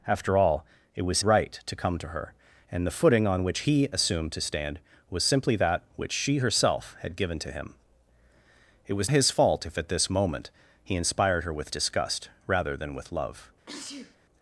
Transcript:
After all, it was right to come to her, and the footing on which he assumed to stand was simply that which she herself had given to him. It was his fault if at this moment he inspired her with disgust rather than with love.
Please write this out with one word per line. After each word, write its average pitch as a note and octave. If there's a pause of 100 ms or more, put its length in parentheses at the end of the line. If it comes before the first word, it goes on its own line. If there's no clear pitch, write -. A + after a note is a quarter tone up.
After G2
all, F2 (300)
it -
was F2+
right G#2
to -
come F2+
to D#2
her, - (360)
and F2
the E2+
footing A#2
on F#2
which F2+
he C#3+
assumed E2
to D#2
stand D2 (300)
was F2
simply C3
that F2 (120)
which -
she C#3+
herself A2+
had F2
given E2+
to C#2+
him. C#2 (1120)
It G2+
was G2+
his C#3+
fault G2+
if D#2+
at E2
this F2
moment F#2 (320)
he -
inspired F#2
her E2
with D2
disgust - (180)
rather E2+
than D2
with C2
love. C#2+ (920)